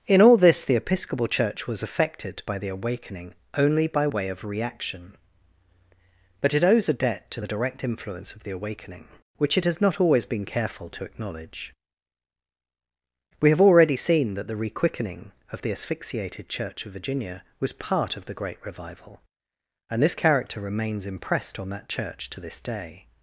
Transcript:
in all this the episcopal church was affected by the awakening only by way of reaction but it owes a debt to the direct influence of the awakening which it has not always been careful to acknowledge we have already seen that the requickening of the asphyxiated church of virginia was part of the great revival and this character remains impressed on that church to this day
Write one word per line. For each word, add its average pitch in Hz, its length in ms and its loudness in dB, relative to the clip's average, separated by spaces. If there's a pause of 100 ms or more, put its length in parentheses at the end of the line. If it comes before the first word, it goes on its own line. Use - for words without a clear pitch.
in 190 140 6
all 240 140 10
this 180 280 8
the 131 120 2
episcopal 120 520 -2
church - 400 -2
was 113 160 -6
affected - 640 -4
by 101 120 -4
the 98 120 -6
awakening 95 640 -8 (220)
only 151 320 2
by 147 200 0
way 104 240 -2
of 92 160 -8
reaction 104 680 -8 (1300)
but 143 140 2
it 147 80 4
owes 208 260 4
a 151 40 2
debt 120 380 -2
to - 100 -8
the 101 100 -8
direct 120 340 -4
influence 107 520 -8
of 104 100 -18
the 104 60 -8
awakening 95 560 -10 (320)
which 147 200 2
it 170 60 0
has 170 160 0
not 202 200 2
always 151 260 6
been 104 180 -4
careful 104 460 -6
to - 140 -10
acknowledge 87 680 -10 (1700)
we 151 100 8
have 156 100 4
already 170 360 8
seen 139 380 2
that 98 140 -6
the 110 80 -6
requickening 101 760 -4 (200)
of - 100 -12
the 113 100 -4
asphyxiated - 760 -6
church - 380 -8
of 101 60 -12
virginia 95 520 -6 (160)
was 135 120 -2
part - 440 -2
of 98 100 -14
the 101 80 -10
great 95 300 -8
revival 90 580 -14 (680)
and 117 120 0
this 151 120 4
character 139 460 0
remains 104 460 -4
impressed - 520 -6
on 95 120 -8
that 101 180 -10
church - 420 -8
to - 100 -12
this 85 200 -12
day 95 460 -10 (160)